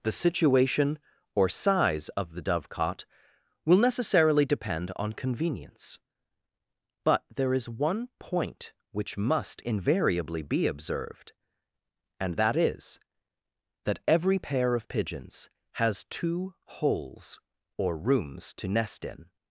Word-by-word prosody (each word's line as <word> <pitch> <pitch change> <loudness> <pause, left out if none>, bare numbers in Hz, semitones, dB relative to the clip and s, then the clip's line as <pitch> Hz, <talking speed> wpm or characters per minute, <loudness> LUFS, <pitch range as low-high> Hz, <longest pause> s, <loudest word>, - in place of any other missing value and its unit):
The 110 - +1
situation 145 -2 +4 0.4
or 95 -2 +4
size 95 - +3
of 95 -5 -5
the 90 - -8
dovecot - - -2 0.6
will 175 +4 +8
necessarily 190 -11 +5
depend 95 - -2
on 105 +1 -3
convenience; 130 +4 -3 1.0
but - - +3
there 130 -1 +1
is 130 -2 0
one 155 - -2
point 180 -2 -4 0.2
which 105 0 -4
must 125 +10 0
invariably 90 - +1
be 75 - +1
observed, 75 +1 -5 0.9
and 90 -2 -2
that - - +3
is, - - 0 0.8
that - - -1
every 180 +4 +4
pair 125 -8 0
of 120 - -4
pigeons - - -5 0.2
has 115 -3 +1
two 175 +3 -3
holes - - -3 0.4
or 85 -3 -1
rooms 100 - 0
to - - -7
nest 110 +2 -1
in. 85 +2 -11
125 Hz, 115 wpm, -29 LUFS, 95-160 Hz, 1.0 s, will